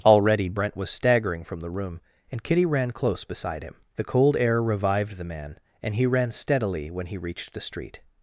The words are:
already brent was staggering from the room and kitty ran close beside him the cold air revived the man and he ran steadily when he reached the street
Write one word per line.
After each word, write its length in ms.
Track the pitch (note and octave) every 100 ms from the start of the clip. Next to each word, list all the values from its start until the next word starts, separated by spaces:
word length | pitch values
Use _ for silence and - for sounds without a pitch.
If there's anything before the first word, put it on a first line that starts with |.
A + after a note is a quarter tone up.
already 440 | A2 G#2+ G#2 G#2+ F#2
brent 260 | G2+ G#2
was 140 | - F#2+
staggering 540 | - B2 A#2+ G#2 E2+
from 160 | E2 F2
the 100 | E2+
room 320 | F#2 F#2+ E2 _ _ _
and 120 | A#2
kitty 220 | - E3+
ran 260 | F3 C#3+ B2
close 340 | - B2 F2+
beside 380 | - F2+ F2+ D#2+
him 120 | D2 - _ -
the 80 |
cold 320 | G#2+ B2+ C#3 C#3+
air 260 | A#2+ A#2
revived 540 | A2+ G#2 G2 G2+ G#2 F#2+
the 80 |
man 340 | E2+ D#2+ D2 - _ _
and 140 | G#2+
he 120 | G#2+ B2+
ran 240 | B2+ B2
steadily 600 | - - C#3 G#2 F2 D2+
when 160 | F2+ F2
he 100 | G2
reached 360 | E2+ F2 -
the 80 | -
street 400 | - - B1 - _ _